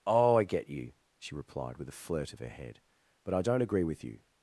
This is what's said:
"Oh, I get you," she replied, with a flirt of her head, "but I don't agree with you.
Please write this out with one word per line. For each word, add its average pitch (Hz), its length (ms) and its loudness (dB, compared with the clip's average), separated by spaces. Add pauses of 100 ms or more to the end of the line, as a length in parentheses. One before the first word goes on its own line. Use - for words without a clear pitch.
"Oh, 117 320 6
I 110 60 6
get 92 240 -2
you," 64 260 -8 (240)
she - 180 -14
replied, 65 420 -8
with 69 120 -10
a 69 40 -16
flirt 76 400 -6
of - 60 -18
her 60 100 -10
head, 60 320 -14 (420)
"but 92 100 -4
I 92 80 2
don't 120 200 2
agree 101 220 2
with 80 200 -4
you. 55 180 -12 (220)